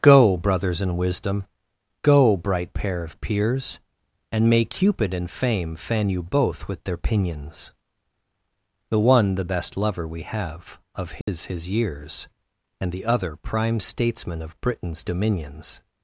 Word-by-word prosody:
Go, 135 -9 +10
Brothers 90 -1 0
in 90 -3 -1
wisdom, 95 +2 -1 0.6
go, 140 -7 +7
bright 90 -1 -2
pair 90 -4 -3
of 80 - -12
Peers, 115 +5 0 0.5
And 110 +1 +4
may 115 0 +5
Cupid 180 - +1
and 90 -1 -3
Fame 95 -11 -1
fan 105 +4 -1
you 90 -2 -2
both 130 +10 0
with 100 - -7
their 90 -3 -3
pinions! 80 -8 -2 1.2
The 110 - +2
one 110 -5 +6
the 95 - -2
best 90 -1 -1
lover 95 -5 -1
we 80 0 -8
have, 85 -4 -7 0.2
of - - -6
his 90 -5 -1
his 85 -1 -5
years 90 -9 -3 0.5
And 90 -2 -3
the 95 - -6
other 100 -9 0
Prime 110 +7 -1
Statesman 110 -5 +1
of 80 +1 -11
Britain's 90 -9 -3
dominions. 85 -6 -2
95 Hz, 145 wpm, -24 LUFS, 85-110 Hz, 1.2 s, Go